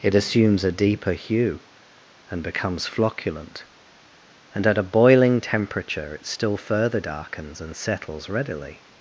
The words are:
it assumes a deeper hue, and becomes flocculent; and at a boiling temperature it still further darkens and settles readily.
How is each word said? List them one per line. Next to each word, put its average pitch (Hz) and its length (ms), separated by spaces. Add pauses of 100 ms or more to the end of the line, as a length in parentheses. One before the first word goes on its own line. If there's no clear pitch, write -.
it 101 140
assumes 104 480
a 92 80
deeper 101 420
hue, 107 460 (680)
and 87 140
becomes 87 440
flocculent; 87 760 (920)
and 104 120
at 104 120
a 104 40
boiling 123 580
temperature 92 760
it - 120
still 104 300
further 110 440
darkens 76 640
and 80 140
settles 80 540
readily. 87 540 (180)